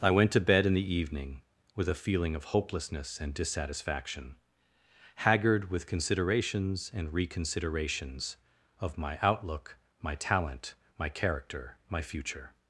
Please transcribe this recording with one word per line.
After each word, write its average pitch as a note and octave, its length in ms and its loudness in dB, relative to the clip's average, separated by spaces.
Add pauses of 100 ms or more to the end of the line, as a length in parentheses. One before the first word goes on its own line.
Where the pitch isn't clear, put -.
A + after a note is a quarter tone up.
I G2+ 60 6
went G#2 220 8
to - 80 6
bed G2 260 6
in G2 80 6
the F#2 200 2
evening D2 500 -2 (320)
with F#2 120 0
a F2 140 -2
feeling E2+ 340 0
of D#2+ 220 -4
hopelessness E2 640 -2
and D2 160 -6
dissatisfaction C#2+ 1000 -6 (920)
haggard G#2+ 460 4
with F2 160 -4
considerations F#2+ 1040 0
and D#2+ 180 -4
reconsiderations D#2+ 1200 -4 (440)
of - 160 -4
my D2 260 -6
outlook, G2 540 0 (240)
my D#2 140 -4
talent, D#2+ 600 -2 (240)
my D#2 100 -2
character, C#2+ 800 -4
my E2 140 -4
future. C#2+ 540 -10 (140)